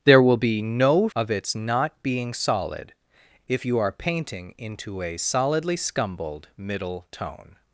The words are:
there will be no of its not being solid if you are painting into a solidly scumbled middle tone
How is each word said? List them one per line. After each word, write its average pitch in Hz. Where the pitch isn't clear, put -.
there 135
will 123
be 110
no 135
of 113
its 101
not 117
being 123
solid 82
if 127
you 120
are 101
painting 143
into 104
a 85
solidly 156
scumbled 82
middle 95
tone -